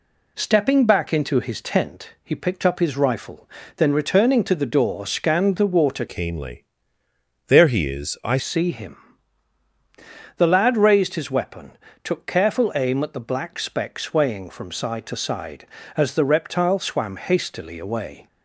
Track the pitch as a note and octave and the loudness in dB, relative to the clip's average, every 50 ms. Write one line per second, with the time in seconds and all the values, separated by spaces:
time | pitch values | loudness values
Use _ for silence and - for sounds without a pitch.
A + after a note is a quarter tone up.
0 | _ _ _ _ _ _ _ - - - G#3+ G#3 G#3 C4+ C#4+ C#4 B3+ G#3 G#3 F3+ | _ _ _ _ _ _ _ -10 0 2 2 2 4 4 4 4 6 4 4 2
1 | D3 - - D3+ D3 - D3 B2 - - G#2+ - _ - - F#3+ A2+ D2 - - | 2 0 0 0 0 2 0 0 0 0 -8 -8 _ 0 0 0 0 0 -8 -18
2 | - - - _ _ _ D3+ - - F3+ F#3+ _ - F#3 F3 - F3 D#3 A#2 C#3 | -20 -20 -20 _ _ _ -8 -4 -4 -6 -4 _ 0 0 2 2 -2 -2 2 0
3 | C#3+ C3 A#2 A2 - - E2+ - _ _ - - - - _ - D#3+ C#3+ C#3+ D3+ | 0 0 0 -2 -6 -14 -16 -18 _ _ -20 -20 -20 -20 _ 2 2 2 2 0
4 | D3 - - F#3+ A3 B3+ C4+ B3 F#3+ - F#3 D3 C#3+ A#2+ A#2+ C#3+ B2 G#2 F2+ F#2+ | -2 2 2 4 4 4 2 2 2 0 0 0 0 0 2 2 2 2 -2 -6
5 | G2+ - - - - D#3+ D#3 E3+ F#3+ G3+ F#3 - G#3 G3 F3 F3 D3+ C#3 - - | -8 -8 -8 -2 0 0 0 2 2 0 2 2 0 2 4 2 2 2 0 -4
6 | A#2+ - - - F2 E2+ E2+ D#2+ C#2 B1+ A#1+ - _ _ _ _ _ _ _ _ | -8 -6 -4 -6 -4 -4 -4 -6 -8 -10 -12 -14 _ _ _ _ _ _ _ _
7 | _ _ _ _ _ _ _ _ _ _ B2+ D3+ G3+ D3 B2 G2 D2+ C2+ C#2 C#2+ | _ _ _ _ _ _ _ _ _ _ 6 8 8 6 4 0 0 -2 -4 -6
8 | C#2+ - - - - - B2+ C3+ - - - D#3+ E3+ F3+ C3+ G#2+ G2 E2+ - - | -8 -10 -10 -10 -4 -2 -2 -2 -2 -4 -4 -2 -2 -2 -4 -6 -12 -16 -16 -20
9 | - _ _ _ _ _ _ _ _ _ _ _ _ _ _ _ _ _ _ - | -20 _ _ _ _ _ _ _ _ _ _ _ _ _ _ _ _ _ _ -20
10 | - - - - - - _ _ F3+ E3 F3 F#3+ G#3 B3 B3 A3 G3+ G#3+ G#3 G3+ | -20 -20 -20 -20 -20 -20 _ _ 2 4 4 4 4 2 4 4 4 6 6 4
11 | F#3 - - E3+ C3+ - B2+ C3 - _ - F2+ D2 C2 - _ _ - _ _ | 2 0 -4 -8 -6 -2 -2 -2 -2 _ -12 -18 -18 -18 -20 _ _ -20 _ _
12 | _ - E3+ - _ - - F3 G3 G#3+ - - B3 G3+ - D3 C3 B2+ B2+ C3+ | _ -6 -6 -6 _ -2 0 2 2 2 2 0 -2 0 0 -2 0 0 0 -2
13 | D3 D3 - C3 A2+ - B2+ C3 D#3+ E3+ _ - - - _ - G#2 - _ - | -2 -4 -6 -12 -6 -4 -6 -6 -6 -8 _ -12 -12 -6 _ -6 -6 -6 _ -12
14 | - - - D#3 D3 C3 A2 G2 F#2+ F2 - - G#2+ F2 - - - A#2 A2+ A2+ | -12 -2 0 0 2 2 -2 -6 -10 -14 -12 -12 -12 -10 -8 -8 -6 -6 -6 -8
15 | A2 - - - - - B2 F#2 E2 D#2+ D2 - - _ - - - - - - | -8 -8 -8 -8 -6 -6 -6 -6 -8 -12 -14 -16 -18 _ -20 -20 -20 -6 0 0
16 | D3 C3 - - D3 C3+ D3 D#3+ - - - F3+ F3+ F3 G3 F#3 - - - C#3+ | 0 0 2 0 2 2 2 0 0 -4 -2 0 0 0 0 -2 -4 -4 -4 -4
17 | A2+ G2+ G2 - - - F3+ F3 - - - - E2 E2 E2+ E2 E2+ G2 A2+ A2+ | -4 -4 -8 -10 -2 0 0 0 0 -6 -10 -12 -12 -10 -12 -10 -8 -6 -6 -6
18 | G2 D2 C#2+ - - _ _ _ | -6 -8 -12 -16 -20 _ _ _